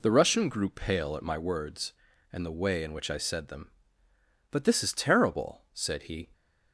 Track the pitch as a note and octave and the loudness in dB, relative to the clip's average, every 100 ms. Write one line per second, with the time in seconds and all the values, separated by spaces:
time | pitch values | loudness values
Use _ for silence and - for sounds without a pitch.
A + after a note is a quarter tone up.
0 | A2+ A#2+ F#3 A3+ F3+ G#2 G2 - - F#2 | 6 6 6 4 0 0 -2 -2 0 0
1 | D2 D2 C#2+ D#2 E2+ E2+ D2+ D#2 - _ | 0 -4 -4 -4 -2 -2 -4 -8 -10 _
2 | _ _ _ F2 E2+ E2 F#2+ F2 D#2 D2+ | _ _ _ -6 -6 -2 0 0 -2 -6
3 | - D2+ - E2+ D2 C#2+ - _ _ _ | -6 -4 -4 -6 -8 -14 -14 _ _ _
4 | _ _ _ _ _ D3 F3+ A#3 G2+ - | _ _ _ _ _ 0 2 2 0 -2
5 | C3 G#3 C#3 D#2+ - - _ - - D2 | 4 4 4 0 -8 -10 _ -8 -4 -4
6 | - D#2+ D#2 _ _ _ _ | -6 -10 -10 _ _ _ _